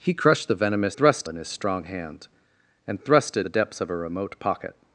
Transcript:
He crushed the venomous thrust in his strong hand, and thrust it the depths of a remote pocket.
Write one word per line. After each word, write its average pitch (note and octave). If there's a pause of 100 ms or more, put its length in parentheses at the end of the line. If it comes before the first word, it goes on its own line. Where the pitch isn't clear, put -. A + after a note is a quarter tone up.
He F3+
crushed -
the A2
venomous G2+
thrust C#3
in D#2+
his E2
strong F#2+
hand, E2+ (580)
and G2+
thrust -
it F#2
the F2
depths G#2+
of F2+
a F2+
remote F2
pocket. - (180)